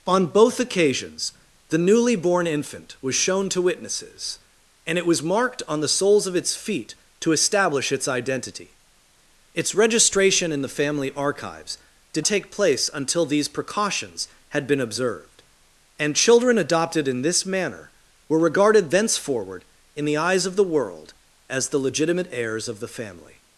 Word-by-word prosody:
On 185 +1 +3
both 230 +6 +4
occasions 155 - -1 0.4
the 160 - +1
newly 230 +8 +4
born 175 -2 0
infant 150 -2 -7
was 130 -1 -4
shown 190 +8 +2
to 180 0 0
witnesses, 180 -1 -4 0.5
and 165 +1 -2
it 175 - -2
was 170 -2 +2
marked 230 - -1
on 150 - -4
the 145 - -2
soles 200 +4 +4
of 190 -1 -5
its 165 -6 0
feet - - -7 0.2
to 165 - 0
establish 155 - +2
its 135 - -2
identity; 130 -1 -5 0.8
its - - -2
registration 195 -5 +5
in 140 -2 -4
the 125 - -8
family 145 -2 -2
archives 110 - -6 0.4
did 155 -1 -3
take 200 0 +1
place 205 - +1
until 150 +4 -1
these 150 -2 0
precautions 140 - -4 0.2
had 145 -2 -4
been 145 -1 +1
observed, 120 +1 -6 0.5
and 150 -1 -2
children 235 0 +6
adopted 165 -3 0
in 125 -1 -2
this 170 +4 +2
manner 190 -3 -5 0.4
were 160 +2 +2
regarded 200 +5 +4
thenceforward 140 - -1 0.3
in 145 - -6
the 150 0 0
eyes 180 +4 +2
of 190 -1 -5
the 205 - +4
world 150 - -4 0.3
as 130 -1 -2
the 145 - -1
legitimate 155 +7 -1
heirs 110 -2 -5
of 115 -4 -10
the 120 - -9
family. 95 -10 -14
160 Hz, 160 wpm, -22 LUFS, 135-190 Hz, 0.8 s, children